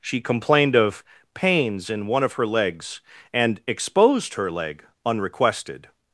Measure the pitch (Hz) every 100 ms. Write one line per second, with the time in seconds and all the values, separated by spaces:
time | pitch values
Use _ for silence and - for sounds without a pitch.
0 | - 127 - 120 - 147 143 123 107 -
1 | _ - _ - 190 175 123 98 87 107
2 | 101 135 131 - 113 110 98 82 - -
3 | _ - - 120 117 104 - 113 - 190
4 | 233 262 - - 95 87 78 73 _ _
5 | 117 113 95 - 120 - - 67 - _
6 | _